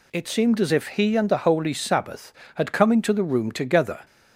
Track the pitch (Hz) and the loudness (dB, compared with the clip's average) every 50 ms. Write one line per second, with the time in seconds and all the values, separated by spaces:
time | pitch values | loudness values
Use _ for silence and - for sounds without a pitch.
0 | _ _ - 170 165 - - 226 226 240 226 208 196 139 160 147 - - - - | _ _ -8 -8 -8 -4 -2 0 2 2 2 2 2 2 2 0 0 -2 -2 0
1 | 208 214 220 226 214 202 190 - - 175 160 160 160 156 135 - - - 180 135 | 0 2 2 0 0 0 0 2 2 2 2 2 -2 -4 -6 -6 -2 -2 -2 -2
2 | - - 85 - - - _ - - - - - 156 - - - 202 220 233 226 | -2 -4 -16 -16 -18 -20 _ -20 -20 -16 -4 -4 -4 -4 2 2 4 4 4 2
3 | 208 - 208 208 196 160 131 120 110 110 107 - 143 127 175 170 143 101 80 - | 2 0 0 0 0 0 0 0 0 -2 -4 -6 -2 2 2 2 2 0 -8 -14
4 | - _ _ _ _ _ _ | -16 _ _ _ _ _ _